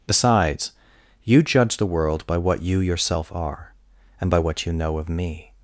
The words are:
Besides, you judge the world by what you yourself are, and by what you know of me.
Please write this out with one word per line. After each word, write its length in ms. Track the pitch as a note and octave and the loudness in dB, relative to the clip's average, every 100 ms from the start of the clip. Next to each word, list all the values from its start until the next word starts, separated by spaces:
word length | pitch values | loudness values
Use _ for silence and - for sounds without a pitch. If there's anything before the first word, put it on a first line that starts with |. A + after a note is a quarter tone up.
| - | -2
Besides, 640 | - B2 A2+ E2 C#2 - _ _ _ _ _ | 2 4 4 2 -2 -10 _ _ _ _ _
you 200 | - C3 | 4 4
judge 340 | D3+ C3 A#2 - | 6 2 2 0
the 80 | |
world 400 | G2+ E2+ D#2 D#2 | -2 0 0 -2
by 120 | - E2+ | -2 -2
what 260 | F2 F2+ | 0 0
you 160 | F2 F#2 | 0 0
yourself 520 | F#2 E2+ - E2+ D#2 | 0 -2 -2 -4 -4
are, 400 | F#2 D#2 - - _ _ _ _ _ | -6 -6 -8 -16 _ _ _ _ _
and 100 | F#2 | 0
by 100 | E2+ | 2
what 260 | E2 D#2 - | 0 -4 -4
you 60 | |
know 260 | E2 D#2+ D#2 | -4 -2 -4
of 120 | D#2+ | -4
me. 420 | E2+ F2+ D#2 - _ | -6 -6 -8 -18 _